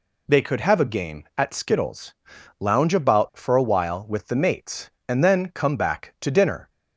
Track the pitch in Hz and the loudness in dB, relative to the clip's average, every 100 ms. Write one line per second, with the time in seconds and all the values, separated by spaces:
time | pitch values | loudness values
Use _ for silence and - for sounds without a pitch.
0 | _ _ - 143 131 123 156 208 131 104 | _ _ 2 2 2 -2 2 2 2 -2
1 | 85 76 - - 139 - - 202 76 - | -6 -10 -10 -4 -4 -6 -2 0 -2 -8
2 | - _ _ - - _ 101 110 160 185 | -20 _ _ -20 -20 _ 0 2 2 2
3 | 135 107 - - - 127 120 95 87 90 | 4 2 2 -6 0 0 2 0 0 -6
4 | 110 104 - 127 175 113 - - - _ | -6 -8 -4 0 0 -2 -10 -16 -16 _
5 | - 123 175 190 185 - 143 131 90 78 | -4 0 2 2 -2 -4 -2 0 -4 -4
6 | - _ 160 147 185 73 - _ _ | -10 _ 0 2 2 -2 -14 _ _